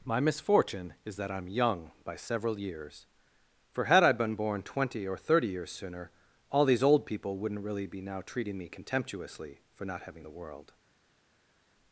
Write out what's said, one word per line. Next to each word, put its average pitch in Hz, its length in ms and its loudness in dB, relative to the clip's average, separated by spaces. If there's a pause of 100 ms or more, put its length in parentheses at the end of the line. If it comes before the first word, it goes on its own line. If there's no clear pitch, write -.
My 117 160 0
misfortune 143 760 2 (100)
is 98 120 -6
that 98 120 -4
I'm 95 180 -6
young 95 440 0 (120)
by 85 120 -8
several 110 440 -2
years; 82 460 -8 (680)
for 120 140 -2
had 180 180 8
I 143 100 6
been 110 200 2
born 104 300 0
twenty 127 440 -2
or 95 80 -2
thirty 147 340 2
years 90 220 -6
sooner, 87 380 -10 (420)
all 143 140 6
these 127 160 6
old 143 240 6
people 98 320 -4
wouldn't 104 260 -4
really 101 220 -4
be 95 160 -10
now 95 200 -8
treating 104 360 -6
me 90 100 -8
contemptuously 85 920 -6 (140)
for 101 100 -10
not 92 180 -8
having 80 220 -14
the 78 120 -16
world! 76 380 -14 (1200)